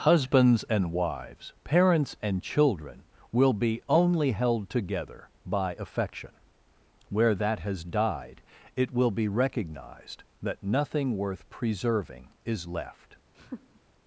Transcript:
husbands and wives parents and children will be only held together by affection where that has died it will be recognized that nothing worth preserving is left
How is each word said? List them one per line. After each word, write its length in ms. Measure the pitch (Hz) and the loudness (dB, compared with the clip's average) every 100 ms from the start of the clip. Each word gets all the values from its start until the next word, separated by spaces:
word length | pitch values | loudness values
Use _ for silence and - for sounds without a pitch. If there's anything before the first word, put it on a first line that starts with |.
husbands 580 | 151 170 127 135 127 117 - | 6 4 4 6 6 4 2
and 240 | 107 90 | 0 0
wives 600 | 85 85 69 62 57 - - | 0 -2 -4 -10 -16 -20 -18
parents 540 | - 165 185 165 143 - | 0 4 4 4 0 -4
and 180 | 107 95 | -2 -2
children 640 | - - 147 87 73 - - _ - | -2 2 2 2 -8 -16 -20 _ -4
will 220 | 117 135 | 2 4
be 300 | 107 117 110 - | 4 0 -2 2
only 440 | 165 175 170 143 | 2 4 2 0
held 400 | 101 123 117 101 | 0 0 0 -2
together 600 | 127 90 92 76 60 - _ | -4 -2 -4 -6 -14 -20 _
by 300 | - 101 92 90 | -4 -2 -2 -4
affection 540 | 107 - 101 - - _ _ _ _ _ _ _ _ | -6 -4 -4 -6 -18 _ _ _ _ _ _ _ _
where 240 | 101 113 | 2 2
that 280 | 98 104 107 | 2 0 -2
has 220 | 90 95 | -4 -6
died 600 | 82 104 110 73 62 - _ - - | -4 -2 -2 -2 -10 -20 _ -20 -12
it 160 | - 127 | -4 -2
will 180 | 123 123 | 2 0
be 180 | 101 107 | 2 0
recognized 960 | 104 131 - 85 76 60 64 - - - _ | 0 0 -2 -6 -10 -14 -18 -18 -20 -20 _
that 240 | 104 - | -8 -6
nothing 540 | 98 127 147 151 135 104 | -2 -2 -2 -2 -2 -2
worth 340 | 101 95 - | -4 -6 -12
preserving 840 | - 117 104 120 113 85 64 65 _ | -4 -2 0 0 0 -4 -14 -20 _
is 220 | - 107 85 | -6 -6 -4
left 520 | 85 67 - _ - _ _ - - _ _ _ _ | -8 -8 -14 _ -20 _ _ -16 -16 _ _ _ _